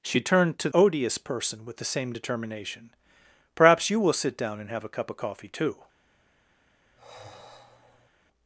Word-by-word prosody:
She 125 - +1
turned 175 +5 +3
to 155 - -1
"odious 170 -7 +4
person" 110 0 -5
with 120 - -13
the - - -11
same 130 -4 -3
determination. 115 -1 -8 0.6
"Perhaps 165 +4 +7
you 215 +2 +1
will 195 - +3
sit 140 - -2
down 105 -4 -6
and 105 +1 -14
have 115 -1 -7
a 110 - -13
cup - - -6
of - - -10
coffee, - - -9
too." - - -5
120 Hz, 150 wpm, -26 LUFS, 115-165 Hz, 0.6 s, Perhaps